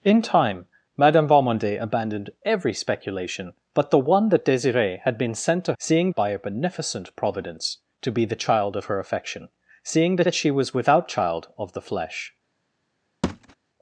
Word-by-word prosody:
In 215 +3 +6
time 100 - +2 0.3
Madame 150 +2 +6
Valmondé 115 -8 +3
abandoned 105 -2 -4
every 215 -2 0
speculation 95 -2 -5 0.2
but 145 -1 0
the - - +7
one 195 +10 +4
that 165 -5 +3
Désirée 125 -8 +2
had 130 -3 -1
been 115 -2 -2
sent 165 +10 0
to 165 - -1
seeing 165 +3 +2
by 105 - 0
a 100 - -4
beneficent 160 - -5
Providence - - -4 0.2
to - - -3
be 115 0 +1
the - - -5
child 100 -1 +1
of - - -5
her 100 - -2
affection, 95 - -7 0.3
seeing 170 +3 +2
that 175 0 +3
that 175 -1 +1
she 160 -2 +2
was 135 -2 -1
without 125 -2 +4
child 85 -1 -2
of - - -9
the - - -8
flesh. - - -7
130 Hz, 165 wpm, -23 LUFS, 105-165 Hz, 0.3 s, the